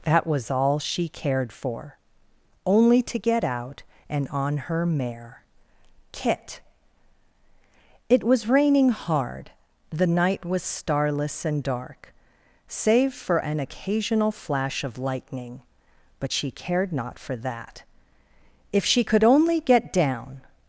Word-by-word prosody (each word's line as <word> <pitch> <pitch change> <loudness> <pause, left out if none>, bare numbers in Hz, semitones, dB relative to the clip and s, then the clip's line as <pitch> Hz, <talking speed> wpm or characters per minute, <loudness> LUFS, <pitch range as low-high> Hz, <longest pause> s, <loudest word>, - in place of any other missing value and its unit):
That 165 +1 +3
was 145 -7 -2
all 135 +2 +1
she 170 +4 -2
cared 130 -7 -3
for, 135 +4 -8 0.7
only 230 +6 +6
to 235 - -5
get 230 0 +1
out 125 +2 -5 0.3
and 145 -2 -2
on 140 +1 -2
her 165 +4 -3
mare. 120 -8 -4 0.7
Kit! - - -3 1.5
It 250 +1 +5
was 235 -2 +2
raining 280 0 +5
hard, 160 - -3 0.4
the 180 +4 +1
night 175 +3 +1
was 180 0 -2
starless 150 -1 -2
and 150 -2 -1
dark, 125 -2 -7 0.5
save 250 +5 +2
for 175 -7 -1
an 155 -1 -2
occasional 215 - -1
flash 140 -11 -3
of 130 -4 -7
lightning, 130 -1 -7 0.6
but 135 - -4
she 140 - -1
cared 180 +6 -3
not 125 -5 -6
for 130 - -6
that. 115 -1 -9 0.9
If 200 -1 +2
she 240 -2 +5
could 220 0 +3
only 315 +7 +6
get 250 -6 +3
down! 135 - -1
155 Hz, 130 wpm, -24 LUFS, 135-215 Hz, 1.5 s, only